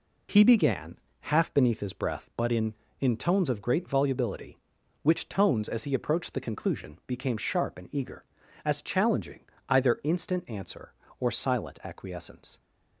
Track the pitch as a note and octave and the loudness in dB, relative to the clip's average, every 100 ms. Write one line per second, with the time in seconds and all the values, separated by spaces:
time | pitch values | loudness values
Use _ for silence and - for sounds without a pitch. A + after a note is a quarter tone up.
0 | _ _ - G#3 G#3+ A3+ D3+ E2 D#2 F#2+ | _ _ 2 6 8 6 4 0 -6 -14
1 | _ _ - D3+ E3 - B2+ A2 G2 - | _ _ 0 0 2 2 2 0 -6 -2
2 | F2 D2+ - - A#2+ A#2 A2 - _ _ | -4 -4 -8 -4 0 0 0 -6 _ _
3 | C3+ A2 - G3 D3 G#2+ B2 C#3 - C3+ | -2 0 0 0 0 -2 0 -2 0 0
4 | C#3 B2+ A#2 E2+ - - _ _ _ _ | 0 0 -2 -4 -10 -18 _ _ _ _
5 | C#3+ D#3+ - - G3+ A2+ G#2+ A2+ C#3+ C3+ | 0 0 -2 2 2 2 0 -4 0 -2
6 | - E3 - C3 A#2+ G#2+ G3+ A2 - D2 | 0 -2 -2 -6 -4 -4 -2 -4 -6 -16
7 | - B2+ C3+ A2+ - F#3 A2+ - F2 C#3+ | -8 -4 -2 -2 -2 -2 -2 -6 -6 -4
8 | A#2+ - _ _ _ - D3+ - - F#3 | -4 -10 _ _ _ -6 -2 0 0 0
9 | A3+ C#3 E2 - _ _ - C3 B2 A#2 | 2 0 -4 -14 _ _ 0 2 4 2
10 | D3 F3 - F3+ - G#2 - E2 - _ | 0 -2 0 -4 -4 -8 -6 -8 -12 _
11 | - - B2 - C3+ B2+ D#2 - F#2 - | -20 -4 -2 0 0 0 -2 -10 -12 -10
12 | F#2+ F2 - - - - _ _ _ _ | -8 -6 -8 -10 -14 -14 _ _ _ _